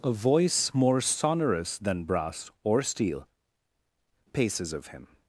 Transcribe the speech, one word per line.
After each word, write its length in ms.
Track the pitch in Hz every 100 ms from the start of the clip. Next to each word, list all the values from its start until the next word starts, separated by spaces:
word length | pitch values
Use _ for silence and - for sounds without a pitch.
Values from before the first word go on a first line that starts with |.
A 80 | 135
voice 600 | 110 120 151 175 - -
more 280 | 135 131 131
sonorous 760 | - - 151 165 147 85 87 -
than 280 | 104 90
brass 480 | 82 90 80 - - _
or 200 | 107 113
steel 440 | 131 - 101 69 - _ _ _ _ _ _ _ _ _
paces 480 | _ - 113 - 85
of 160 | 76 -
him. 180 | - - _